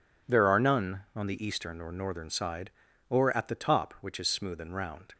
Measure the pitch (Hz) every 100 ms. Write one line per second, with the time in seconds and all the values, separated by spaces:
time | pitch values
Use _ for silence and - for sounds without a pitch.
0 | _ _ - 123 98 98 135 135 95 95
1 | - 110 101 101 107 - 90 82 82 90
2 | 95 87 80 - 90 85 - _ _ _
3 | _ 123 131 117 - 117 - 139 78 -
4 | 98 - 87 - 98 82 82 92 90 78
5 | 98